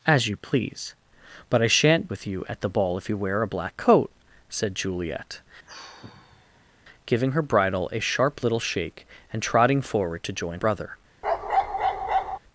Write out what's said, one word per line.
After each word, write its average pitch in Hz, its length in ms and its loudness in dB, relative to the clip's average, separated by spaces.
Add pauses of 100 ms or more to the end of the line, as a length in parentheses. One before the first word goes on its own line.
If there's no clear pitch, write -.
"As 131 200 6
you 104 80 -2
please; - 600 -4 (560)
but 117 100 4
I 117 60 4
shan't - 440 4
with - 180 -8
you 95 220 -4
at - 140 -8
the 104 80 -2
ball 92 260 2
if 95 140 -6
you 104 80 0
wear 98 240 0
a 107 60 0
black 87 280 -6
coat," 196 340 4 (380)
said 101 260 -4
Juliet, 90 680 -4 (1700)
giving 127 240 2
her 156 100 0
bridle 95 500 2
a - 80 -4
sharp - 440 0
little 117 160 2
shake - 440 -6 (280)
and 113 100 -6
trotting 131 400 4
forward 87 420 -2
to 104 100 -6
join 87 260 -6
brother. 101 420 -2 (1600)